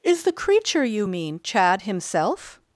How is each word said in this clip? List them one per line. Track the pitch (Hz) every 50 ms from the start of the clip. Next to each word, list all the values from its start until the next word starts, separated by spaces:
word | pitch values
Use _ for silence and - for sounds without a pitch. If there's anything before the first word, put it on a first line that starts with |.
| -
"Is | 339 349 339 -
the | 381
creature | 349 - - - 392 440 440 - - 320 269
you | 240 214 208 208
mean | 190 180 175 165 151 151 165
Chad | - - - 214 185 175 185 190
himself?" | - 214 190 180 - - - 165 156 214 359 - - - - _ _ _ _